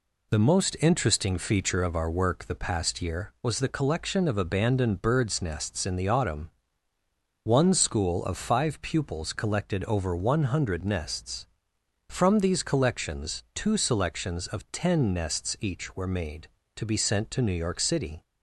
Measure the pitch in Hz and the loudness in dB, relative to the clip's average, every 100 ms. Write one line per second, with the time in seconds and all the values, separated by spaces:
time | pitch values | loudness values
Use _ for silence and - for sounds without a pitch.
0 | _ _ _ 110 113 190 - - 156 175 | _ _ _ 4 6 4 2 2 2 4
1 | - - 98 90 - 101 - 90 90 82 | 2 0 0 -2 0 0 2 0 0 0
2 | 82 85 92 - - 90 - 85 - - | -2 2 0 0 -8 -6 -2 -2 -2 -4
3 | 85 82 104 _ 123 - 131 - 139 170 | -4 -4 -8 _ -4 -2 -2 0 0 0
4 | - 196 175 101 85 98 117 131 120 95 | 0 0 2 0 0 2 2 4 2 2
5 | 113 127 113 - 87 76 - - 98 92 | 2 2 2 -2 -4 -6 -8 -6 -4 -2
6 | 95 123 113 76 82 _ _ _ _ _ | 0 2 0 -4 -10 _ _ _ _ _
7 | _ _ _ _ 110 123 180 190 - 113 | _ _ _ _ 2 6 6 4 2 2
8 | 92 87 - 90 - 123 156 - - 160 | 2 0 -2 -6 0 0 0 -4 -2 -2
9 | 147 80 85 - 107 104 - 98 92 104 | -2 -6 -6 -4 0 -2 -2 -4 0 0
10 | 92 87 101 156 135 151 135 85 101 98 | 0 0 2 2 2 2 0 0 0 -2
11 | - - - - - _ _ _ _ _ | -4 -8 -8 -14 -14 _ _ _ _ _
12 | _ - 180 214 196 185 - 139 127 - | _ 2 4 4 4 0 0 2 2 0
13 | - 71 71 - _ - 214 214 - 110 | -6 -6 -6 -10 _ -4 0 0 2 2
14 | 87 - 98 87 - 107 - - 175 170 | 0 -2 -6 -6 -6 -10 -10 -2 0 2
15 | 113 90 80 - - - 101 85 - - | 2 0 -2 -4 -6 -4 -4 -6 -10 -6
16 | 92 90 78 76 - _ _ - 107 107 | -4 -2 -4 -10 -16 _ _ -10 -4 -2
17 | - 104 110 - 113 87 85 85 - 165 | 0 0 0 -2 0 0 -4 -2 -2 -2
18 | 82 80 _ _ | -4 -10 _ _